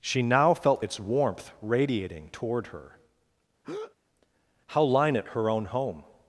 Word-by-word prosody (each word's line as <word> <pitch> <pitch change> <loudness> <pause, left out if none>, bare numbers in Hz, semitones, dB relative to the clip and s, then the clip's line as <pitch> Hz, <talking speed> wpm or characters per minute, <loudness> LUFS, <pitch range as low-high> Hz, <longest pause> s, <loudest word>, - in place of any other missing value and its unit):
She 130 - 0
now 140 +8 +5
felt 140 -8 +1
its 110 - -5
warmth 125 +7 -2
radiating 105 - -2
toward 120 0 -5
her. - - -18 1.7
How 150 - +1
line 145 +1 +4
it - - -4
her 115 -2 -2
own 110 -1 -1
home! 120 - -5
120 Hz, 135 wpm, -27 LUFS, 110-140 Hz, 1.7 s, now